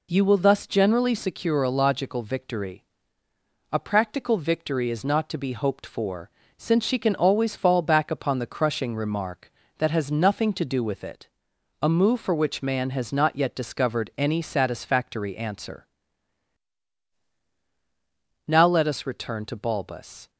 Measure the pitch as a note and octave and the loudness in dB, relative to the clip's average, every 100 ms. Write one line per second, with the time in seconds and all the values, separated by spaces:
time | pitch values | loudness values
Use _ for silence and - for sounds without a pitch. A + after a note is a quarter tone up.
0 | _ F3 G3 G3+ G3 G3+ - G3 G3+ A#3 | _ 2 4 6 6 4 2 2 4 4
1 | B3 A#3 F#3+ - E3+ D3 C3 C3+ C3+ C3 | 2 -2 -4 -4 -2 0 0 2 2 0
2 | B2+ B2 G#2+ C3 - A2 G2 F#2 _ _ | -4 -6 -4 -6 -4 -6 -6 -8 _ _
3 | _ _ _ _ _ _ _ D3 - G#3 | _ _ _ _ _ _ _ -6 2 2
4 | A3+ - - G#3+ D3+ E3 - C3 A#2+ A2+ | 2 -4 -2 0 0 -2 -2 -2 -2 -2
5 | C#3 D3 D3+ C#3+ C3 A2+ C#3 C3+ - - | 0 -2 -2 -6 -6 -2 -2 -2 -10 -6
6 | G#2 F2+ E2+ _ _ _ - A#3 - B3+ | -6 -6 -12 _ _ _ 0 0 2 0
7 | A3 G3+ F#3 G#3 A3+ - F3+ F3+ D#3 D#3 | 0 4 4 4 0 2 4 4 4 2
8 | - D#3 - C3 A#2+ - D#3 - B2 A2 | 2 -4 -2 -2 -4 0 -2 0 -4 -2
9 | G#2+ G#2 F#2 F2+ - _ _ _ D#3 D#3+ | -2 -2 -4 -8 -18 _ _ _ 0 0
10 | C#3 D3 F#3 G3+ A3 - C#3+ C3 A2 G2 | 0 2 2 2 -4 -2 -2 -2 -2 -4
11 | F2+ - - _ _ _ _ _ D#3 E3 | -8 -14 -20 _ _ _ _ _ 0 4
12 | G3 B3 - D#3+ D3+ - C3+ C3 C3 C3 | 2 2 -2 0 -2 -2 -4 -2 -2 -4
13 | A#2 C#3 D#3 - C3 - A#2+ - B2+ A#2 | -4 0 0 0 -4 -4 -8 -2 0 0
14 | A2 - C#3+ E3 D#3+ D3+ C3 A#2+ - C3 | -4 -2 -2 -2 -2 -2 -2 -4 -2 -2
15 | - A2 G2+ G#2 A2 G2+ - - _ _ | -2 -6 -6 -6 -8 -8 -12 -14 _ _
16 | _ _ _ _ _ _ _ _ _ _ | _ _ _ _ _ _ _ _ _ _
17 | _ _ _ _ _ _ _ _ _ _ | _ _ _ _ _ _ _ _ _ _
18 | _ _ _ _ - D#3 F3 F3 D3+ C#3 | _ _ _ _ 2 6 6 6 2 -2
19 | C#3 B2 - A2 G#2 A2+ A#2 G#2+ - E2+ | -6 -8 -6 -6 -6 -6 -2 -2 -4 -14
20 | - - - | -16 -20 -20